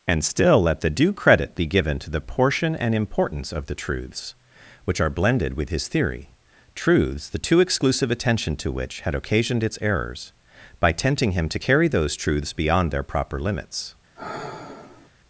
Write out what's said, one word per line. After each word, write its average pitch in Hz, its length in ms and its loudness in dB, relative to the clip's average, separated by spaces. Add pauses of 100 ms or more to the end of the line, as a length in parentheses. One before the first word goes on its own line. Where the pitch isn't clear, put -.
And 82 180 2
still 160 360 4
let 82 200 2
the 85 80 2
due 143 240 2
credit 104 420 4
be 87 100 0
given 76 340 2
to - 100 -10
the 76 120 -2
portion 139 540 0
and 113 200 0
importance 107 560 -2
of 76 160 -6
the 76 80 -6
truths, - 600 -8 (500)
which - 140 -2
are 78 120 2
blended 85 440 0
with 71 140 -4
his 76 180 -4
theory; 65 440 -4 (420)
truths, 76 560 0
the 82 100 -6
too 165 200 2
exclusive 135 500 2
attention 113 480 0
to 76 140 -4
which 64 300 -6
had 80 120 -2
occasioned 110 500 0
its 110 180 -4
errors, 65 520 -4 (460)
by 85 120 4
tempting 127 420 0
him 85 160 0
to - 100 -4
carry 151 320 2
those 80 260 0
truths 73 380 -2
beyond 82 380 2
their 69 120 -2
proper 71 380 -4
limits. - 560 -6 (1300)